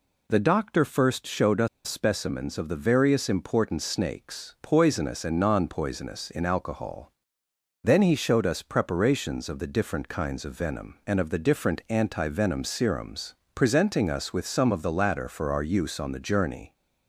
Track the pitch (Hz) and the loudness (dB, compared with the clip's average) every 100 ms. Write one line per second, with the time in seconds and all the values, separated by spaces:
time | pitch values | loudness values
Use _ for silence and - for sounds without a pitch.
0 | _ _ _ 107 104 202 214 175 139 - | _ _ _ 2 4 2 2 0 2 4
1 | 131 - - - 107 104 117 _ - - | 2 2 -8 2 4 4 0 _ -12 -2
2 | 110 101 92 65 71 - 80 78 76 127 | 0 0 -4 -4 -6 -6 -6 -2 2 4
3 | 139 139 - 95 - 117 107 80 - - | 4 2 0 -2 0 0 0 -2 -2 -2
4 | 85 - - - - _ - 151 165 - | -2 -4 -14 -16 -16 _ 2 4 4 2
5 | 69 60 85 82 101 104 85 - 73 - | -4 -4 -4 0 2 2 0 -2 -6 -6
6 | 64 - - 85 87 90 - 69 52 50 | -10 -12 -10 -4 -2 -2 -4 -10 -10 -12
7 | - _ _ _ _ _ _ _ - 165 | -18 _ _ _ _ _ _ _ 4 6
8 | 190 147 - 117 92 78 - 123 - 87 | 6 2 2 2 2 -2 -2 -2 0 2
9 | 113 139 - 64 62 69 76 110 - 78 | 2 2 -2 -6 -6 -8 -4 -2 -2 -6
10 | 62 - 73 65 73 64 85 62 52 - | -6 -4 -4 -4 -8 -4 -4 -4 -10 -14
11 | - 101 80 87 85 151 107 85 - 110 | -2 0 0 0 0 2 0 -2 -2 0
12 | 110 - 78 76 104 69 64 - 117 69 | 0 -2 -2 0 0 0 -4 -2 0 -2
13 | 55 53 - _ _ - 127 143 208 170 | -6 -12 -14 _ _ 0 2 4 2 2
14 | 92 71 - 90 - - 127 95 85 82 | 0 -2 -4 -6 -4 0 2 2 -2 0
15 | 101 71 62 - 73 71 76 98 73 - | 0 0 -6 -6 -2 -2 0 0 -2 -4
16 | 71 65 - 101 82 55 55 _ _ _ | -6 -6 -2 0 0 -4 -16 _ _ _